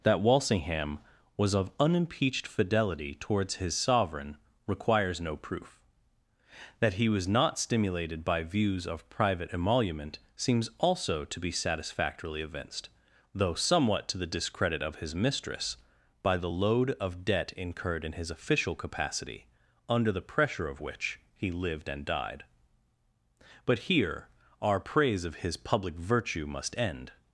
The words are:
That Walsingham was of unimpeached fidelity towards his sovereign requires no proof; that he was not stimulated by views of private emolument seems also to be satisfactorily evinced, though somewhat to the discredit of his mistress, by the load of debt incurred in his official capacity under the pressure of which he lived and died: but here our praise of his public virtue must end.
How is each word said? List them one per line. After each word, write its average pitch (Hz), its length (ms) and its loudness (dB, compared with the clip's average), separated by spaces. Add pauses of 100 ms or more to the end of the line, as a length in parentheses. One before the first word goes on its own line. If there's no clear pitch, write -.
That 104 180 6
Walsingham 82 760 4 (380)
was 101 160 4
of 95 260 2
unimpeached 160 680 2
fidelity 92 680 0
towards 98 400 -2
his 87 220 -2
sovereign 78 600 2 (280)
requires 98 560 2
no 80 160 -4
proof; - 420 -10 (1000)
that 107 160 2
he 117 120 4
was 101 200 2
not 120 320 4
stimulated 85 680 0
by 85 160 2
views 92 460 0
of 82 240 -8
private 92 420 0
emolument 87 640 0 (180)
seems 117 440 0
also 156 460 0
to - 140 -10
be 87 120 -4
satisfactorily 80 920 -4
evinced, 73 480 -10 (460)
though 95 180 2
somewhat 117 540 2
to - 100 -6
the 90 80 -2
discredit 82 560 -2
of 78 140 -4
his 78 180 -8
mistress, - 640 -2 (460)
by 92 140 4
the 87 120 -2
load 107 520 2
of 90 260 -4
debt 92 280 0
incurred 87 520 -4
in 78 80 -4
his 82 160 -6
official 90 460 -2
capacity - 720 -8 (420)
under 117 220 4
the 92 100 -2
pressure 135 460 -2
of 69 140 -8
which - 380 -8 (140)
he - 160 -4
lived 85 400 -4
and 71 160 -8
died: 67 400 -4 (1200)
but 123 140 4
here 95 480 0 (340)
our 101 180 2
praise 107 460 2
of 85 120 -6
his 85 200 -4
public 95 380 -2
virtue 85 520 -2
must 71 320 -6
end. 78 360 -4 (200)